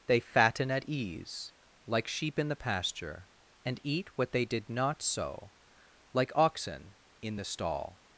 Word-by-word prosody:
They 120 - +7
fatten 120 +3 +5
at 135 +1 0
ease, 125 - -5 0.3
like 115 +1 +1
sheep 155 -1 -2
in 150 -1 +2
the 145 - -1
pasture, 90 -2 -3 0.4
and 125 0 -3
eat 155 +6 -2
what 125 -1 0
they 125 -1 +3
did 115 -2 -3
not 135 +6 0
sow, - - -1 0.6
like 130 0 +3
oxen 160 +1 +2 0.3
in 110 -2 -5
the 100 - -6
stall. - - -4
125 Hz, 155 wpm, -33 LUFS, 115-145 Hz, 0.6 s, They